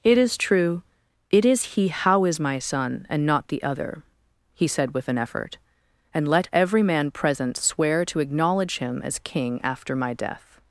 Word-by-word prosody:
'It 235 +2 +7
is 250 -2 +4
true; 175 -3 +2 0.5
it 205 +4 +6
is 250 -1 +3
he 195 -3 +2
how 185 +3 +3
is 170 -3 0
my 140 -3 -1
son, 130 0 -4
and 150 -2 -1
not 150 -1 +1
the - - -4
other,' 140 +2 -5 0.5
he 170 - +1
said 140 -4 -1
with 130 +2 -4
an 125 -2 -1
effort, 115 0 -6 0.5
'and 155 -2 -1
let 170 +4 +3
every 185 +5 +4
man 155 -8 +2
present 135 -4 -1
swear 160 +1 +2
to 175 -2 -4
acknowledge 165 +6 0
him 125 -1 -5
as - - -4
king, 120 -1 -4
after 130 0 -4
my 125 -1 -2
death. 120 - -9
155 Hz, 185 wpm, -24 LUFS, 135-185 Hz, 0.5 s, It